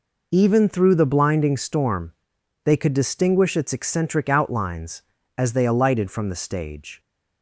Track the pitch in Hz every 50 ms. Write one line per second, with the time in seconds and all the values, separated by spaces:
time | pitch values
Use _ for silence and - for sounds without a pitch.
0 | _ _ _ _ _ _ 170 180 202 196 208 220 214 202 - 175 185 190 190 160
1 | 160 131 143 143 143 147 156 156 151 147 139 123 - - - 156 139 120 101 87
2 | 85 82 _ _ _ _ _ _ _ _ _ _ _ 151 156 143 - 156 131 135
3 | 131 - - - 185 185 185 185 190 170 - 170 135 - - 123 - - - 170
4 | 160 156 - 151 135 - 139 147 151 - 120 113 98 90 85 82 80 82 - -
5 | _ _ _ _ _ _ _ - 127 120 113 131 123 120 117 120 131 135 131 113
6 | 101 95 - 117 107 98 90 - - - 98 92 80 76 76 73 - - - _
7 | _ _ _ _ _ _ _ _